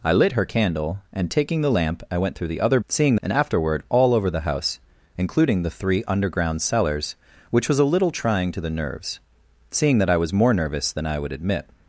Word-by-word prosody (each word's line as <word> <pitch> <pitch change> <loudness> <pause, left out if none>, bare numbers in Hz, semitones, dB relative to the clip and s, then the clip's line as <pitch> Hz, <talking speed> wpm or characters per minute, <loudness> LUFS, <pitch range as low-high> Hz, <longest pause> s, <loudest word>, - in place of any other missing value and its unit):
"I - - +3
lit - - +5
her - - 0
candle, 85 -5 -1
and 90 -3 -3
taking 150 +2 0
the 145 -2 +2
lamp, 85 -7 0
I 90 - -3
went 95 +1 -1
through 85 - -5
the 80 0 -5
other 130 - +4
seeing, 145 -6 +3
and - - -2
afterward 80 - +1
all 125 0 +5
over 105 -5 +2
the 80 -3 -4
house, - - -2 0.4
including 90 - +1
the 85 - -3
three 95 +3 -1
underground 90 -5 -1
cellars, 75 -2 0 0.4
which 120 -1 +2
was 145 -1 +2
a 145 - +6
little 175 +4 +2
trying 100 - -1
to 95 - -7
the 80 -1 -5
nerves, 80 -4 -6 0.5
seeing 145 -6 +3
that 95 -2 +2
I 90 - +5
was 85 +2 -1
more 115 +4 +4
nervous 75 -5 -1
than 80 0 -5
I 75 -1 -3
would 70 -1 -6
admit. 90 +9 -3
95 Hz, 215 wpm, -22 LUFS, 80-120 Hz, 0.5 s, a